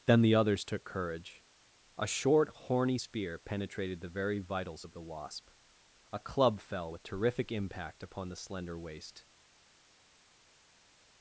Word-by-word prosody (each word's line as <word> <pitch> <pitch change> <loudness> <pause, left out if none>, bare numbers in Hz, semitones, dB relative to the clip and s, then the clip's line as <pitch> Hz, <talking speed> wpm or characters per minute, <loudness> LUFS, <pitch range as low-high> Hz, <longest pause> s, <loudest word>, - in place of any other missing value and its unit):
Then 115 -2 +10
the 110 -1 +8
others 105 -3 +5
took - - -4
courage. 85 -2 -6 0.5
A - - -1
short, 155 +2 +6
horny 130 0 +1
spear 100 -8 -4
penetrated 95 -3 -5
the 90 - -9
very 100 +3 -1
vitals 90 -3 -5
of 85 - -15
the 85 - -13
wasp. 80 -2 -10 0.6
A - - -4
club 120 -7 +4
fell 90 -6 -6
with 85 +1 -12
terrific 120 +6 0
impact 100 -5 -5
upon 95 -2 -8
the 90 - -10
slender 90 -2 -8
waist. 80 -2 -12
95 Hz, 140 wpm, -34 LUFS, 85-110 Hz, 0.6 s, Then